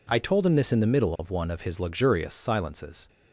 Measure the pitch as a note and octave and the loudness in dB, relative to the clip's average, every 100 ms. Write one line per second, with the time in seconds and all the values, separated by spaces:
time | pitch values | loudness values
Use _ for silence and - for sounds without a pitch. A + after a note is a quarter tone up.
0 | - A#2+ - G3 F#3 D3+ B2+ A#2 G#2+ C#3 | 0 -2 2 2 4 4 4 2 4 2
1 | G2 E2 E2+ F#2 E2 E2 - E2+ F2+ - | 2 -2 -4 -4 -2 -4 -6 -4 -6 0
2 | C3 F2+ D#2+ - - A2 D#2+ D#2 D2+ - | 2 2 0 -4 -2 -2 -2 -8 -8 -10
3 | - _ _ | -12 _ _